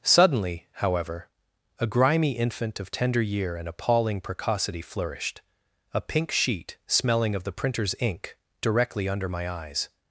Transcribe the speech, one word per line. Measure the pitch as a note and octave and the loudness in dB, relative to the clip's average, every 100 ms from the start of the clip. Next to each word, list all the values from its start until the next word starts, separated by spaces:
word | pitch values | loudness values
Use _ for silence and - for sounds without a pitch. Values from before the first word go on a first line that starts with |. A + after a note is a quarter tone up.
Suddenly, | - - F3+ B2+ F#2 F2 _ | 6 6 8 6 0 -4 _
however, | - G2 F2+ E2+ E2+ - _ _ _ _ - | -2 2 2 0 -6 -10 _ _ _ _ -4
a | A2+ | 0
grimy | A#2+ C3 E3 D#3 | 4 4 4 2
infant | A2+ A#2+ - A2+ - | 0 -2 0 -6 -4
of | F#2+ | -8
tender | - B2 A#2+ | -2 0 0
year | G#2+ G2+ F#2 | 0 0 -2
and | E2+ E2+ | -4 -6
appalling | - - A#2 A2+ G2+ | -4 2 2 2 -2
precocity | - F2+ - G#2 - E2+ | -4 -4 -2 0 -2 -4
flourished | - G#2 E2+ C#2 - - _ _ _ _ _ | -6 -4 -4 -4 -8 -8 _ _ _ _ _
a | A2 | -6
pink | - D#3 E3 | -2 -2 0
sheet, | - - F#2+ - - - | -2 0 -2 -6 -18 -2
smelling | - B2+ A#2 A2+ | 0 2 2 2
of | G2 | 0
the | F#2+ | -4
printer's | - C3+ B2 G#2 - | -4 -2 0 -2 0
ink, | A#2 E2+ - - _ _ | -2 -2 -10 -16 _ _
directly | A#2 A2 B2 G#2+ G2 | 0 2 0 0 -2
under | G2 F#2+ | -2 -2
my | F2 F2 | -4 -4
eyes. | E2+ D2+ D2 - _ _ | -6 -6 -6 -6 _ _